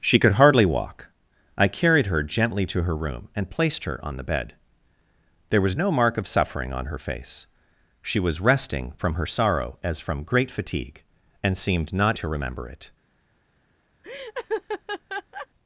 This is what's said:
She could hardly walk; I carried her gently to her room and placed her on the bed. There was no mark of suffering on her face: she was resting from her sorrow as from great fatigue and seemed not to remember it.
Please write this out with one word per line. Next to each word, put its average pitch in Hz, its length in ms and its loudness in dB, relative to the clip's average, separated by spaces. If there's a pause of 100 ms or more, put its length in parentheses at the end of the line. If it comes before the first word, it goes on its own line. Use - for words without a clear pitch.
She - 180 4
could 107 140 6
hardly 127 320 8
walk; 62 420 -2 (500)
I 101 100 4
carried 156 400 4
her 80 160 0
gently 101 420 0
to 87 180 -2
her 85 120 0
room 76 400 -6
and - 140 -2
placed - 360 -2
her - 180 -6
on 71 140 -6
the 65 60 -10
bed. 62 320 -4 (960)
There 107 100 4
was 95 140 2
no 180 160 0
mark 120 260 2
of 104 100 -4
suffering 65 460 0
on 65 140 -4
her 71 100 -6
face: - 480 -8 (560)
she - 180 -2
was 85 220 0
resting 92 560 0
from 87 160 0
her 82 140 -2
sorrow 78 560 0
as 85 160 -2
from 73 240 -4
great 123 260 2
fatigue - 540 -6 (400)
and 95 140 2
seemed 87 360 0
not 104 240 2
to - 140 -4
remember 65 380 -4
it. - 240 -14 (2750)